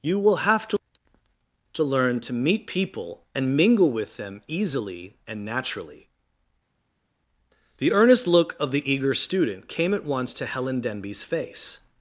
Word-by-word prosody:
"You 170 +7 -1
will 200 -1 +3
have 220 +2 +2
to 205 - 0 1.0
to 160 - +1
learn 130 -4 0
to 120 - -4
meet 155 - 0
people 190 +1 -5
and 135 0 -1
mingle 180 - +5
with 110 -3 -6
them 100 0 -11
easily 110 - -4
and 105 -1 -9
naturally." 130 +4 -6 1.7
The - - +1
earnest 235 +1 +7
look 170 -1 +4
of 145 -3 -2
the 140 0 -2
eager 135 -1 0
student 190 - +1
came 170 +4 -1
at 205 -6 -3
once 130 -3 -1
to - - -2
Helen 130 0 -4
Denby's 105 -4 -3
face. - - -2
140 Hz, 150 wpm, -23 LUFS, 125-185 Hz, 1.7 s, earnest